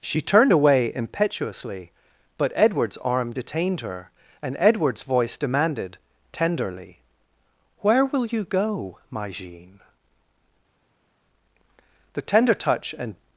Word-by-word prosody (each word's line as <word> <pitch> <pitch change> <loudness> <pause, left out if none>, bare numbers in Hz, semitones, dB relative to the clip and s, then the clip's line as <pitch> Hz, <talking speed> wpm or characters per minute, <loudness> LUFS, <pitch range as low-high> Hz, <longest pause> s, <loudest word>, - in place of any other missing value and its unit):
She 155 - -2
turned 210 - +6
away 140 -7 +5
impetuously, 115 - -4 0.5
but - - 0
Edward's - - +2
arm 125 -1 -2
detained 165 +8 -3
her, 90 -1 -9 0.3
and 130 +2 -5
Edward's 165 - +3
voice 125 -3 0
demanded, 140 - -2 0.4
tenderly, 95 - -3 0.8
"Where 230 +6 +4
will 270 -2 -1
you 225 -2 -3
go, 190 - -3
my 105 -2 -6
Jean?" 90 +1 -13 2.3
The - - -4
tender 225 +2 +4
touch - - -1
and - - -7
140 Hz, 110 wpm, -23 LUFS, -, 2.3 s, turned